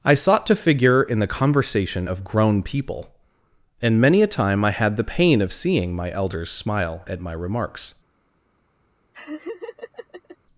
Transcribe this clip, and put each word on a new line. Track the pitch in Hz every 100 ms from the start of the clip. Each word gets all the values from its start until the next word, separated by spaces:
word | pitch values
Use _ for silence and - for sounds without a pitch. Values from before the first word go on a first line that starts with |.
I | 175
sought | 147 185 208 -
to |
figure | 208 165 139 127 127
in | - 113
the | 101
conversation | - 135 143 - 110 92 92 87
of | 92
grown | 98 107 110 104
people, | - 139 135 - - _ _ _ _ _ _ _
and | 117 113
many | 131 185
a | 214
time | - 98 101
I | 104
had | 98 107 107
the |
pain | 110 - 175 123
of | 95
seeing | - 175 165 90
my | 87 87
elders | 98 95 82 82
smile | - 113 104 85 80 -
at | 92
my | 87
remarks. | 82 87 117 104 - - _ _ _ _ _ _ _ _ _ _ _ _ - - 302 - 403 453 - 480 - - 359 _ 359 _